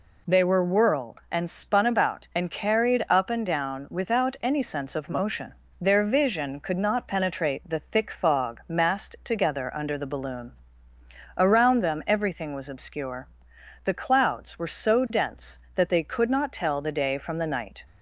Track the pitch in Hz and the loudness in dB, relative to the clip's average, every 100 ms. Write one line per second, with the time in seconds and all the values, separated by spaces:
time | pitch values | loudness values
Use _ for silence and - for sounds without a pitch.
0 | _ - - 185 180 185 180 196 226 147 | _ -14 2 4 4 2 2 4 4 2
1 | 117 - - 170 170 - - 202 226 220 | -4 -14 -6 -4 -2 -6 2 2 4 2
2 | 143 101 - 175 180 - 202 220 240 247 | 2 0 -6 -4 -4 -4 0 2 2 0
3 | - 185 190 233 202 151 135 135 143 170 | 4 2 2 -2 0 -2 -2 -6 -6 -6
4 | 185 233 254 - 247 294 254 151 135 156 | 0 0 0 -2 -2 0 0 -4 -4 -6
5 | 147 147 208 - 131 - - - 175 202 | -4 -4 -4 -4 -10 -14 -20 -2 2 2
6 | 208 269 277 180 139 143 - 180 208 240 | 2 2 2 0 -4 -6 -4 -2 0 -2
7 | - 196 185 - 156 135 - 156 - - | -2 -2 -2 0 -2 -2 -4 -6 0 -2
8 | - - 170 139 123 117 - 170 165 202 | -2 0 2 2 0 -8 -6 0 2 0
9 | - - - 220 175 139 127 151 151 147 | -6 -12 -6 0 0 0 -6 -6 -4 -4
10 | 139 139 131 123 120 - - - - - | -4 -6 -6 -8 -12 -18 -20 -20 -20 -20
11 | - - - - 190 220 247 254 175 151 | -20 -20 -14 2 4 6 6 4 2 -2
12 | 160 208 202 - 156 139 135 131 - 147 | 0 0 0 -4 -6 -6 -8 -8 -8 -6
13 | 135 127 131 - - - - - - 180 | -6 -8 -12 -20 -20 -20 -20 -6 -6 -4
14 | - 262 208 120 - - 165 - 220 233 | 2 2 2 -2 -10 -6 -4 0 2 2
15 | 254 214 135 - - - - - 180 170 | 2 0 -2 -4 -6 -6 -6 -2 2 2
16 | 151 - 233 269 285 - 170 143 151 147 | 0 -2 0 0 -2 -2 -2 -2 -2 -2
17 | 139 139 - 165 160 135 104 - - - | -2 -2 -4 -4 -2 -4 -6 -16 -20 -20